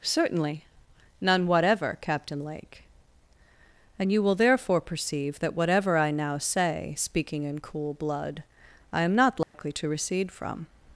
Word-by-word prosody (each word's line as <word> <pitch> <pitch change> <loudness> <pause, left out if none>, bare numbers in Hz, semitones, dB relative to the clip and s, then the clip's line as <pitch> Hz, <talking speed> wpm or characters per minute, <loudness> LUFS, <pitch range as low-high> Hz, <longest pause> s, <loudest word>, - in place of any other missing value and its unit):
'Certainly; 165 - 0 0.6
none 185 -1 +4
whatever, 175 +5 +3
Captain 150 -2 -4
Lake.' 155 +1 -13 1.2
'And 190 0 +1
you 210 0 +3
will 200 -1 +4
therefore 230 -5 +4
perceive 145 -3 -4
that 165 -2 -2
whatever 180 +2 +3
I 155 -1 +4
now 150 -1 -2
say, 165 -1 0
speaking 150 -1 -2
in 145 +1 -6
cool 150 -1 -7
blood, 150 +1 -5 0.5
I 165 - +1
am 170 +3 +2
not 255 -2 +5
likely 160 -2 -5
to 155 +1 -4
recede 185 +5 -2
from.' 170 - -9
165 Hz, 140 wpm, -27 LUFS, 150-185 Hz, 1.2 s, not